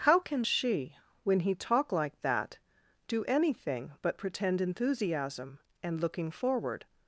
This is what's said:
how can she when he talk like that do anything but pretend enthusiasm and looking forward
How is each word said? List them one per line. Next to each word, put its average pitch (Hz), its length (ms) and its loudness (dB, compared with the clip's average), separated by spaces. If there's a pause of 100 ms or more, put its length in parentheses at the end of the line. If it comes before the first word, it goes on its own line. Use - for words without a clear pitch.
how 320 120 8
can 294 260 0
she 214 540 0 (300)
when 190 160 4
he 190 140 0
talk - 360 0
like 151 300 -2
that 120 360 -2 (520)
do 226 160 -2
anything 170 640 0 (100)
but 170 160 -2
pretend 185 440 -2
enthusiasm 165 1000 -2 (240)
and 170 160 -2
looking 160 320 -2
forward 202 540 -2 (220)